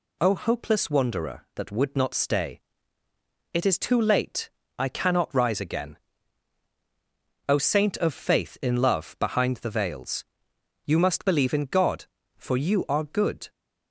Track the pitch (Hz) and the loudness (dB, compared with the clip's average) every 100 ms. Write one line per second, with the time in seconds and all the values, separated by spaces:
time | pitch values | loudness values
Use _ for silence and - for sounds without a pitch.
0 | _ _ 185 196 - 240 - 220 - 143 | _ _ 0 2 0 -2 0 0 2 2
1 | 123 98 76 60 _ - 90 101 135 139 | 2 0 -4 -8 _ -10 -6 -2 0 0
2 | 131 - - 101 80 62 _ _ _ _ | -2 -2 -2 -2 -2 -8 _ _ _ _
3 | _ _ _ _ _ 170 196 - - 247 | _ _ _ _ _ -2 0 -2 2 2
4 | 214 185 85 - - _ _ - 135 - | 4 2 2 -8 -10 _ _ -6 -6 -2
5 | 185 180 160 131 120 110 92 80 73 76 | 0 0 2 0 0 -2 -4 -6 -8 -16
6 | _ _ _ _ _ _ _ _ _ _ | _ _ _ _ _ _ _ _ _ _
7 | _ _ _ _ - 143 - 202 202 - | _ _ _ _ 0 0 2 2 2 0
8 | 165 - - 143 82 - 131 123 127 87 | -2 -2 0 0 0 -4 -2 2 2 0
9 | - - 107 - 127 123 113 107 95 69 | -4 -4 -2 0 0 -2 -4 -2 -2 -4
10 | 65 - - _ _ _ _ _ - 160 | -8 -10 -10 _ _ _ _ _ 0 2
11 | 180 - - 156 131 147 143 185 160 80 | 2 2 0 2 2 0 0 0 0 -2
12 | - _ _ _ - 127 156 208 - 147 | -10 _ _ _ -4 -2 0 0 0 -2
13 | 151 - 185 - - _ _ _ _ | -2 -2 -2 -2 -14 _ _ _ _